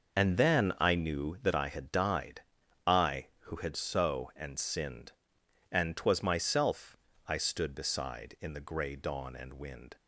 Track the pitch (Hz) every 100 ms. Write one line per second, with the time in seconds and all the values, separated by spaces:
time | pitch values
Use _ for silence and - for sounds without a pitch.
0 | _ - 98 90 151 151 98 - 87 87
1 | 80 73 73 90 98 80 71 78 67 92
2 | 98 87 - 65 _ _ _ _ - 92
3 | 80 69 - _ - 82 85 76 - 98
4 | 87 65 71 - 71 69 - 85 73 60
5 | - _ _ _ _ _ _ 92 82 85
6 | 110 92 95 85 - 143 139 - - -
7 | _ _ - 76 - - 78 69 69 -
8 | 65 58 57 - 82 73 71 80 71 69
9 | 78 69 65 64 65 65 69 62 60 -